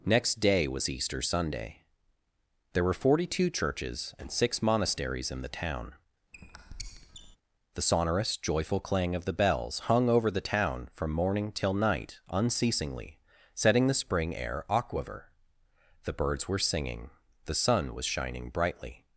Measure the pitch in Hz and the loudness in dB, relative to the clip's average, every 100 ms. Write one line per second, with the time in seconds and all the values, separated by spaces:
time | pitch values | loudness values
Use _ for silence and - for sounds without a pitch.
0 | - 113 - - 101 95 71 67 - 65 | 4 4 4 2 4 4 2 -2 -4 -4
1 | - 67 - 85 82 58 55 - _ _ | -4 -4 0 0 0 -2 -8 -14 _ _
2 | _ _ _ _ _ _ _ 90 90 92 | _ _ _ _ _ _ _ 0 2 2
3 | 131 156 175 - 180 - 76 - 64 60 | 4 4 2 0 0 0 -2 -2 -6 -6
4 | - - 69 - 120 - 110 110 92 - | -10 -12 -8 0 0 2 2 2 2 0
5 | 67 64 64 65 64 - 85 65 58 - | -2 -4 -4 -6 -6 -6 -4 -4 -8 -14
6 | _ _ _ - - - - - - - | _ _ _ -20 -20 -20 -16 -12 -12 -14
7 | - - - - _ _ _ - - 87 | -20 -20 -20 -20 _ _ _ -4 0 2
8 | 82 90 110 - - 80 78 98 - 95 | 2 0 0 -4 0 0 0 -2 0 0
9 | 90 90 92 85 101 69 58 - - 117 | 2 0 -2 2 2 2 -2 -6 2 2
10 | 123 120 110 95 - 104 92 64 60 - | 6 4 4 -2 -2 0 0 -2 -8 -6
11 | 80 78 90 101 104 - 98 98 107 78 | -2 0 0 0 -4 -2 0 2 2 0
12 | 52 - - 92 117 - 120 - 73 64 | -4 -16 -4 0 0 2 0 0 -4 -6
13 | 52 - _ _ _ - 110 113 131 135 | -10 -18 _ _ _ 4 6 6 4 2
14 | - 90 80 - 58 64 - 107 - 78 | 0 0 0 -4 -6 -6 0 -2 0 -6
15 | 67 101 - _ _ _ _ _ _ _ | -6 -12 -16 _ _ _ _ _ _ _
16 | - 78 71 71 - 95 - 85 65 58 | -8 -2 0 0 -2 -2 0 0 -2 -6
17 | 58 _ _ _ - 78 - - 67 58 | -12 _ _ _ -6 -2 2 2 0 -6
18 | - - 64 62 60 73 87 - 52 - | -4 -4 -4 -6 -6 0 0 -2 -14 -16
19 | _ | _